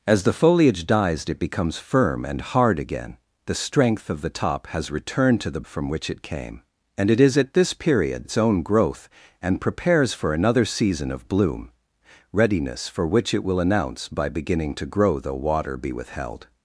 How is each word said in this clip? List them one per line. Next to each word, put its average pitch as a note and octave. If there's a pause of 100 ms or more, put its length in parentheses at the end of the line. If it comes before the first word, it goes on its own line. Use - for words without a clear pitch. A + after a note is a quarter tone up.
As G#2
the G#2
foliage D3+
dies F#2+
it D2+
becomes E2+
firm D2
and C#2
hard A#2
again, A#1+ (280)
the F#2+
strength A#2
of D#2
the D#2
top D2
has E2
returned A#2
to E2
the D2
from C#2+
which D#2
it -
came, B1 (380)
and G2+
it A2+
is C3+
at C3
this F3+
period D2
its -
own G#2+
growth G2+ (320)
and F#2
prepares C#3+
for -
another A2+
season D#2
of C2
bloom, D2 (600)
readiness F2+
for F2+
which G#2
it G#2
will F#2
announce F2
by D2+
beginning D#2
to -
grow F2
though C2+
water D2
be B1+
withheld. A#1+ (160)